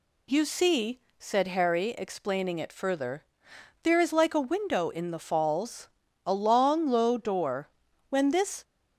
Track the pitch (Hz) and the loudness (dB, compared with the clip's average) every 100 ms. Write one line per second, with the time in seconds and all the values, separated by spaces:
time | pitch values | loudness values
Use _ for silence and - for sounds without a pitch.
0 | _ _ - 285 302 - 359 302 214 247 | _ _ -2 0 0 2 2 2 0 -8
1 | _ _ - 208 185 185 175 170 208 - | _ _ -2 -2 0 2 2 2 -2 -6
2 | 190 - - 190 185 170 147 - 190 170 | -10 -8 -4 -2 -2 -4 -8 -6 -4 -2
3 | 123 143 _ _ _ - - _ 330 339 | -4 -8 _ _ _ -20 -20 _ 2 2
4 | 339 320 320 320 254 370 403 202 160 165 | 2 2 2 0 -2 -4 -2 -2 -2 -4
5 | 175 165 - 165 156 156 226 - - _ | -6 -8 -2 0 0 -2 -4 -12 -20 _
6 | _ _ - 196 214 240 269 320 311 233 | _ _ -4 0 4 4 4 2 2 2
7 | 233 240 214 185 151 127 151 _ _ _ | 2 0 -2 -2 0 -4 -8 _ _ _
8 | _ 269 277 349 392 - - _ _ | _ 0 2 2 0 -6 -16 _ _